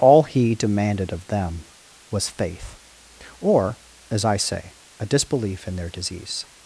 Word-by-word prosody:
All 140 +5 +11
He 120 -5 +2
demanded 105 -3 0
of 90 +1 -9
them 85 -6 -3 0.4
was - - 0
faith - - -6 0.6
or, - - +3 0.3
as 110 -1 0
I 105 -2 +4
say, 100 - -2 0.3
a 110 - -5
disbelief 110 -6 0
in 90 - -6
their 85 -1 -6
disease." 90 0 -5
105 Hz, 145 wpm, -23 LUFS, 90-115 Hz, 0.6 s, All